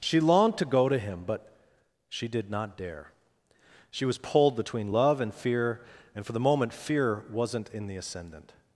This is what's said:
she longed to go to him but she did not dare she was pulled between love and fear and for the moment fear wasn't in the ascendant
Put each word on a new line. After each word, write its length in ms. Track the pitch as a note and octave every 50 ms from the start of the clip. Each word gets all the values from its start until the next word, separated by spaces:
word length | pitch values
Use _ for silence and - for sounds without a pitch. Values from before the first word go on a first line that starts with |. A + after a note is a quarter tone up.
she 180 | - - - E3
longed 380 | D#3 D#3+ E3+ F#3+ G#3+ A3+ A3
to 80 | - E3
go 240 | C3 C3+ C3 B2+ C3+
to 100 | C#3+ B2+
him 240 | G2+ G#2 F#2+ F2 F2
but 300 | F#2+ A2 - - - _ _ _ _ _ _ _ _ _ _ _ _
she 180 | - - B2
did 220 | A#2 A#2 A#2 G#2 G2
not 280 | G#2 G#2 A2 G2+ F#2
dare 360 | - F#2 F2 D#2+ D2+ D2 - _ _ _ _ _ _ _ _ _ _ _ _ - - _ _
she 140 | - - C3+
was 120 | C3 B2
pulled 380 | - - - - D3+ D3 C#3+ B2+
between 400 | A2+ G#2+ - - A#2 G#2 G2+
love 280 | G2+ A2+ B2+ D3 D3 C3+
and 140 | B2 G#2+ -
fear 500 | - - B2+ A#2+ A#2+ A#2+ A#2+ A2+ - - - - - - _ _
and 100 | G#2
for 100 | G#2 -
the 80 | A#2 A2+
moment 320 | B2+ C#3 D3 C#3+ B2 A2+
fear 520 | - - - - D3+ C#3+ C3+ A#2 G#2+ G#2+ - -
wasn't 400 | G#2+ A#2 A#2+ A2+ B2 A2+ G#2 -
in 160 | - G#2+ G#2
the 100 | G2 F#2+
ascendant 560 | F#2 F2+ - - F2+ F2 E2+ D#2+ D2+ - - _ _ _ _ _